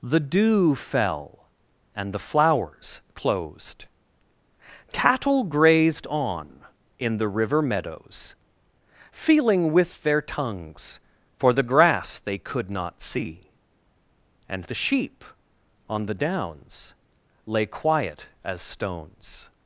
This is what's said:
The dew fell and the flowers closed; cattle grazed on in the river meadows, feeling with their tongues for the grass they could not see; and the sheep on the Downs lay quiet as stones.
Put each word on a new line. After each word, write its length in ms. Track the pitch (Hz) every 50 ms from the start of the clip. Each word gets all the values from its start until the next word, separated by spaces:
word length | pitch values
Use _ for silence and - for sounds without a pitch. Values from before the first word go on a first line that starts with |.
| -
The 160 | 120 143 165
dew 540 | 151 135 160 196 214 226 220 208 180 160 139
fell 760 | - - - - 131 110 95 80 76 73 - - _ _ _ _ _ _ _ _ _ _ _ _
and 180 | 107 98 98
the 60 | 95
flowers 840 | 101 - - - 151 151 165 156 123 90 73 - _ - - - - _ _ _
closed; 720 | - - 139 104 95 85 76 - - - - - _ - _ _ _ _ _ _ _ _ _ _ _ _ _ _ _ - - - - _ _
cattle 520 | - - - 233 254 262 - 277 277 269 226
grazed 640 | 170 139 147 156 160 160 160 160 160 156 - -
on 580 | - 143 151 135 107 90 80 76 73 67 67 - - _ _ _ _ _
in 200 | _ 127 117 110
the 100 | 104 110
river 340 | 104 95 110 110 107 143 156
meadows, 720 | 151 131 107 95 85 85 80 - - - - - - - - _ _ _ _ _ _ _ _ _ _ _ _ - - -
feeling 600 | _ - - - 320 302 254 233 202 185 170 156
with 300 | 151 180 175 - - -
their 180 | - 151 147 151
tongues 800 | 147 - - - 139 120 104 90 82 78 78 - - - - - _ _ _ _ _ _ _
for 160 | _ - 127 120
the 80 | 131
grass 580 | 127 117 127 147 165 170 131 92 - - - -
they 200 | _ 104 101 98
could 320 | _ - - 131 101 90
not 280 | 101 95 90 87 - _
see; 520 | - - - - 113 82 80 92 _ _ _ _ _ _ _ _ _ _ _ _ _ _ _ _ _ _ _ _ _ -
and 140 | 95 95 87
the 100 | - 120
sheep 500 | - - - 269 269 170 - _ _ - - - _ _ _ _ _ _ _ _ _ _
on 200 | - 110 107 107
the 80 | 101 104
Downs 800 | 92 139 160 190 180 107 85 78 71 - - - - - - - _ _ _ _ _ _ _ _ _ _
lay 220 | 107 107 110 107
quiet 600 | 104 - - - 156 160 151 113 85 76 - - - _ _ -
as 160 | 95 92 90
stones. 920 | - - - _ 110 98 90 85 78 - - _ - - - - - - _ _ _